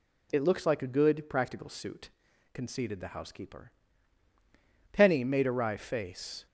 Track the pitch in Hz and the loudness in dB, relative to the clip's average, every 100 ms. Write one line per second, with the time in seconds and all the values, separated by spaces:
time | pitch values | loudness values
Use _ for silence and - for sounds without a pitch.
0 | _ _ _ 147 151 185 170 147 127 135 | _ _ _ 0 2 2 2 0 0 4
1 | 151 151 151 135 123 104 110 - - - | 4 4 -2 -2 -2 -6 -14 -12 -12 -12
2 | - _ _ _ _ - 120 - 113 98 | -18 _ _ _ _ -10 -8 -6 -6 -6
3 | 90 - 82 - 95 - 120 _ _ _ | -8 -10 -12 -12 -14 -14 -18 _ _ _
4 | _ _ _ _ _ _ _ _ _ - | _ _ _ _ _ _ _ _ _ 6
5 | 202 151 123 139 131 123 113 104 - 123 | 6 6 2 2 2 2 -2 -4 -6 -6
6 | 92 92 - - - | -6 -12 -14 -14 -16